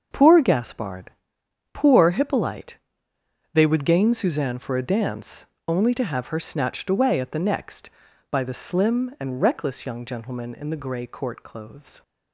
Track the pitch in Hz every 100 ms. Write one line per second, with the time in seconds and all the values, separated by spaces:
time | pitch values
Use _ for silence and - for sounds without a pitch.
0 | _ - 285 339 247 131 117 - 104 92
1 | - _ _ _ _ _ _ - 294 240
2 | 165 180 277 254 131 104 - - _ _
3 | _ _ _ _ _ 160 156 156 139 170
4 | 220 233 185 147 135 123 - 127 127 208
5 | 175 107 - - - _ - 170 226 247
6 | 208 135 - 160 - 151 127 - - 196
7 | 262 156 127 151 165 - - - - _
8 | _ _ _ 135 127 123 - 175 214 240
9 | 254 - 139 127 196 294 139 - 135 120
10 | 120 120 113 123 120 - 151 156 135 127
11 | 123 - 127 - - 113 107 135 - -
12 | _ _ _